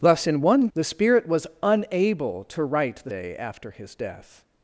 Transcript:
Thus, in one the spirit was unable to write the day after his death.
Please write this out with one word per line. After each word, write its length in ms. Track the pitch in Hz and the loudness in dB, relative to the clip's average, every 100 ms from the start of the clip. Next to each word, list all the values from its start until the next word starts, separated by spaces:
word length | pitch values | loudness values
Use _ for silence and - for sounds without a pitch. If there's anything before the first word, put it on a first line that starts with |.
Thus, 240 | 170 165 | 6 4
in 160 | 170 151 | 2 2
one 260 | 151 269 240 | 4 4 2
the 100 | 165 | 0
spirit 420 | 156 - 214 240 170 | -4 0 4 4 2
was 200 | 160 - _ | -4 -4 _
unable 800 | 202 214 202 180 202 185 127 90 | 0 0 0 0 0 0 -4 -6
to 180 | 98 - | -8 -6
write 400 | 147 147 135 - | -2 0 -2 -6
the 80 | 131 | -10
day 280 | 98 90 82 | -8 -8 -8
after 360 | 113 - 113 | -10 -12 -16
his 240 | - 98 - | -16 -18 -10
death. 480 | 107 92 - _ _ _ | -10 -10 -20 _ _ _